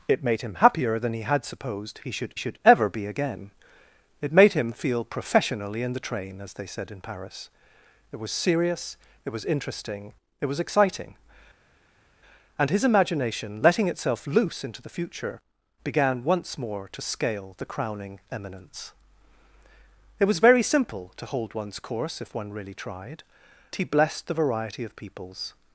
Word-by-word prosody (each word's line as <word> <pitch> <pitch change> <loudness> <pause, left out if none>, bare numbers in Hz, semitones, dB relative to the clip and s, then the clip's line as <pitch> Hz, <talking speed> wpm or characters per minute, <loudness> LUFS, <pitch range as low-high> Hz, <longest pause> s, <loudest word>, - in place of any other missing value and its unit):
It 130 - +2
made 115 -3 +1
him 115 - -8
happier 145 - +5
than 120 0 -2
he 115 - -5
had 145 +6 0
supposed 105 -4 -8
he - - -7
should - - -6
should - - -6
ever - - +9
be 105 -2 -6
again; 105 -3 -5 0.7
it 145 0 -3
made 195 +3 +10
him 120 -7 0
feel 120 -1 -2
professionally 105 +2 0
in 125 0 -2
the 130 - -5
train, 95 -4 -7
as 100 - -12
they 100 - -9
said 90 - -8
in 100 -4 -14
Paris; - - -11 0.6
it - - -10
was 110 -1 -7
serious, 175 -1 0 0.3
it - - -3
was 115 -1 -7
interesting, 105 -8 -5 0.3
it - - 0
was 140 +1 -4
exciting, 195 +3 +1 1.4
and 145 -1 +2
his 205 +7 +2
imagination, 145 - +2
letting 175 +4 +6
itself 165 - -3
loose 170 +3 +1
into 125 -2 -9
the - - -15
future, 170 -2 -7 0.4
began 130 -4 +1
once 175 -2 0
more 105 -6 -7
to - - -12
scale 95 -3 -3
the - - -7
crowning 100 -3 -7
eminence. 95 -3 -11 1.3
It 200 - +6
was 210 +2 +2
very 245 +2 +9
simple 225 - 0
to - - -10
hold 115 -7 -5
one's 105 -3 -6
course - - -6
if - - -11
one 105 -3 -7
really 100 -2 -10
tried, 100 - -11 0.5
he 185 - -2
blessed 150 +1 +2
the 170 - -2
variety 120 -7 -1
of 110 - -10
peoples. 95 -3 -10
120 Hz, 165 wpm, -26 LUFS, 105-160 Hz, 1.4 s, made